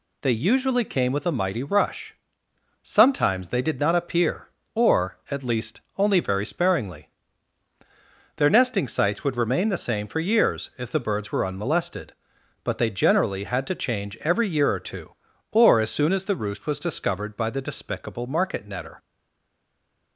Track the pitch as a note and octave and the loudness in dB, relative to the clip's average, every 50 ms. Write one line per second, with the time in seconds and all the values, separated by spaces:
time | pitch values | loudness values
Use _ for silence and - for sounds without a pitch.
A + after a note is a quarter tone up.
0 | _ _ _ _ - C3+ A#2+ A2 C3 F#3 B3 C4 B3 C4 A#3+ B3 A#3 A#3+ - C3+ | _ _ _ _ 0 0 0 2 2 2 0 2 0 0 0 0 -2 -2 0 0
1 | B2+ B2+ C3 D3 - F3+ D#3 A2+ F#2+ F#2+ G2 A2+ C#3 D3 G3 G3+ D#3+ - - - | 0 2 0 0 -2 -2 0 0 -2 -2 -2 -4 -4 0 2 0 0 0 -4 -12
2 | - - - _ _ _ _ _ _ _ _ _ _ _ _ _ _ - - - | -14 -16 -18 _ _ _ _ _ _ _ _ _ _ _ _ _ _ 0 4 6
3 | A#3 C#4 B3+ - B2 G2+ F#2+ F#2 F2+ F2 - B2 C3 D#3 C#3+ B2 C#3+ D#3 F3 F3 | 6 6 6 2 0 2 2 0 -4 -2 -2 0 0 0 -2 0 0 0 0 0
4 | F3 - - E3+ F3 A#2+ - - - _ _ _ _ _ _ A3+ A#3+ G#3 A#2+ F#2 | -2 0 0 0 0 0 -2 -4 -14 _ _ _ _ _ _ 2 4 4 4 4
5 | F2+ F#2 - _ _ - C#3 - C3+ B2 A#2 A2+ G#2+ - - - _ _ _ - | 2 0 -6 _ _ -6 -6 -4 -2 -2 -2 -2 -2 -6 -12 -14 _ _ _ 0
6 | G3 G#3 G3+ F3+ C3 - G2+ G2 G#2 - - _ F3 F#3 F3+ D3 A2 F#2 E2 D2+ | 2 2 2 2 2 2 0 0 0 -4 -2 _ 2 2 2 0 -2 -4 -8 -10
7 | D2+ _ _ _ _ _ _ _ _ _ _ _ _ _ _ _ - _ _ _ | -14 _ _ _ _ _ _ _ _ _ _ _ _ _ _ _ -20 _ _ _
8 | _ _ _ _ _ _ _ - C#3+ D3 E3+ A#3 B3+ - - F#3+ D3 A#2 - - | _ _ _ _ _ _ _ 2 2 6 6 6 4 4 0 -2 -2 -2 0 0
9 | A2+ G2+ G#2 - - C#3 A#2 B2 A#2 G#2+ B2+ D#3 G3+ - A#2 - - - A2+ G#2 | 0 0 0 -2 -4 -4 0 0 0 0 0 0 0 0 -2 -2 -2 -2 -2 -2
10 | G#2 G#2 - D#3+ E3 F#3 A3+ A3+ D3 G2+ E2+ - - - _ - B2 - - D3+ | -4 -4 -4 -4 -2 0 0 2 2 0 0 -4 -10 -12 _ -10 -8 -4 -4 -2
11 | A#2+ A2+ G#2 G#2 G#2 - - C3 G#2 F#2+ F#2 F#2+ G#2 A#2+ D#3 F3 - - - - | 0 0 -2 -2 -2 -4 -2 -2 -2 -2 -2 -4 -2 0 0 0 -2 -2 -10 -10
12 | D#2+ - _ _ _ _ _ _ _ _ _ _ _ A#2+ A#2 - A#2+ A2+ G2+ - | -10 -10 _ _ _ _ _ _ _ _ _ _ _ -4 0 0 0 -2 0 2
13 | D3 E3+ G#3+ G#3 C3 G2+ G2 F#2+ G2+ - B2 C3 C3 - F3+ - - - A#2 G2+ | 2 4 4 4 2 0 -2 -4 -4 -2 -2 -2 -2 -4 -6 -6 -4 -4 -2 -2
14 | G2+ G2+ - - - D3+ F3+ G#3+ A3+ G3+ D#3+ D3+ C#3+ B2+ G#2 F#2 - - - F2+ | -4 -6 -8 -6 -2 0 0 0 0 0 2 2 2 2 2 -2 -4 -8 -10 -10
15 | D#2 - _ _ _ _ _ _ _ _ - A3 A#3+ G3+ B2+ A2 A2 - - - | -10 -12 _ _ _ _ _ _ _ _ 2 4 6 6 6 6 2 0 0 0
16 | D3 D#3+ F#3+ F#3+ - - G3 C#3 A2 G2+ G2+ - - D#3 C#3+ - - - - - | 2 2 2 0 -2 -4 -2 -2 -2 -4 -4 -4 -4 -4 -4 -2 -2 -4 -4 -2
17 | - A#2 F#2+ F2 G#2 A2 - - A2+ A2+ A2+ C3+ C3 D3 - - - - G2 - | -2 -2 -2 0 -4 -6 -4 -4 -4 -2 -2 -4 -6 -4 -8 -8 -6 -6 -8 -6
18 | - G#2+ F#2+ A#2 B2 B2 C#3 E3 F#3 F#3 - B2 G2+ G2+ G2 F2+ D#2 D#2 - - | -6 -10 -8 -8 -8 -4 -2 -2 -2 -2 -4 -8 -8 -6 -8 -8 -8 -10 -14 -18
19 | _ _ _ _ _ _ _ _ _ _ _ _ _ _ _ _ _ _ _ _ | _ _ _ _ _ _ _ _ _ _ _ _ _ _ _ _ _ _ _ _
20 | _ _ _ | _ _ _